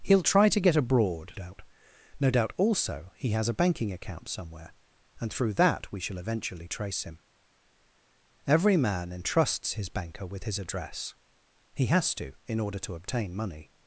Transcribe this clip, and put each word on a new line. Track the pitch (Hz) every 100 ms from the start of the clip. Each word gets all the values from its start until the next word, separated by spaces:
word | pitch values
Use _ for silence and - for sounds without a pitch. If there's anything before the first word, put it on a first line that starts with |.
He'll | - 190
try | 160 196 208
to | 208
get | 180
abroad, | 151 120 131 101 82 80
doubt. | - 90 - - _ _ - - -
No | 135
doubt, | 123 110 -
also, | 214 214 - 78 90 _
he | 120
has | 110 110
a |
banking | 110 180 165 107
account | 92 - 80 -
somewhere, | - 82 82 82 - _ _ _ -
and | 110
through | - 117
that | 101 175 107 -
we | 98
shall | - 90
eventually | 92 113 - 87 85
trace | - 104 -
him. | 82 80 _ _ _ _ _ _ _ _ _ _ _ _ -
Every | 156 202 185
man | 113 92 87
entrusts | 90 - - 147 - -
his | - 98
banker | 98 85 - 92
with | 98
his | 110 101
address. | 92 92 80 - - _ _ _ _ _ _ -
He | 120
has | 175 - -
to, | 69 - -
in | 113
order | 104 98
to | - 85
obtain | - 123 98 92
money." | 107 78 - _